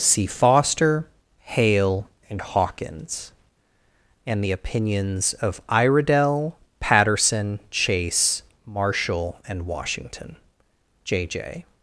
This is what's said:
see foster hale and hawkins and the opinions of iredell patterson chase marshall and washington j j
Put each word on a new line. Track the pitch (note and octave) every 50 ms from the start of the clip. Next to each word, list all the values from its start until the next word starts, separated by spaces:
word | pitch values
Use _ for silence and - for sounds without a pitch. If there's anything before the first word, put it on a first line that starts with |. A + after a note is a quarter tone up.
see | - - - A2 G2
foster | - - - B2 B2 C3 C#3+ C#3 - - - E3 D#3 D#3 D#3 D#3+ - _ _ _ _ _ _
hale | _ - - C3 A#2 A2 G#2 G2+ G2 F#2+ F#2+ F#2+ G2 - _ _ _
and | _ G#2+ G2
hawkins | - - - G2 F2+ - - - - - D#2+ D#2 - - - - - - _ _ _ _ _ _ _ _ _ _ _ _ _ _ _ _ _ _ _
and | C3 A2 G2+
the | G2+ F#2+ F#2
opinions | - - - - A#2+ A2 G#2+ G2+ G2+ G2 G2 F#2+ F#2+ F#2 - -
of | - - G2+ F#2 - _
iredell | - A2+ A2+ A#2+ C3 C#3 D3 D3 C#3+ D3 C#3+ C#3+ C#3+ C#3+ D3 D3+ D#3+ - _ _ _ _ _
patterson | - - A#2 G#2 G#2 G#2+ G#2+ - - - A#2 G#2+ G#2 G2+ G#2 G2+ _ _
chase | - - - - G2+ F2+ F2 E2+ - - - - - - - _ _ _ _
marshall | A2+ G#2 G2+ G2+ G2+ G2 - - - F#2+ E2+ E2+ F2 - - _
and | - G2 F2 F2
washington | F2 E2+ C#2+ B1+ - - - - - - - - - D#3+ - _ _ _ _ _ _ _ _ _ _ _ _ _
j | - G#2+ F#2 F2+
j | E2 - E2+ - - - F3 - _ _ _